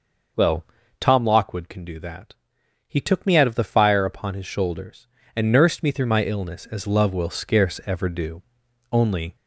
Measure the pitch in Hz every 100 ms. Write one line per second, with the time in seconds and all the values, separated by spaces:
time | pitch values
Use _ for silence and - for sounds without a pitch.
0 | _ _ _ - 92 82 - _ _ _
1 | - 131 113 110 - 90 87 87 85 82
2 | 85 85 - - _ _ _ _ _ 139
3 | - 190 196 170 127 113 113 113 104 101
4 | 95 - 98 95 92 - 90 82 - -
5 | _ _ _ - 110 127 165 - 151 139
6 | 123 110 101 104 87 80 - 107 101 104
7 | 104 92 85 - - 113 92 - - 92
8 | 92 87 80 82 _ _ _ _ _ 120
9 | 113 92 82 _